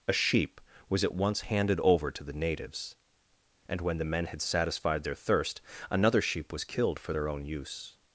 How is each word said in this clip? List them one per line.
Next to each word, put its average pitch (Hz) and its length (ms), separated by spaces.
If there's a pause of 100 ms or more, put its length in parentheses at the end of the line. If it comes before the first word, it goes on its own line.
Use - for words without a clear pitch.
A 98 60
sheep - 460 (300)
was 95 140
at 95 100
once 98 280
handed 101 420
over 78 300
to - 100
the 71 120
natives, - 640 (720)
and 85 140
when 85 160
the 80 60
men 82 220
had - 160
satisfied 82 600
their 73 140
thirst - 440 (300)
another 107 320
sheep - 300
was 76 120
killed 101 360
for - 140
their 76 180
own 73 160
use. 73 500 (200)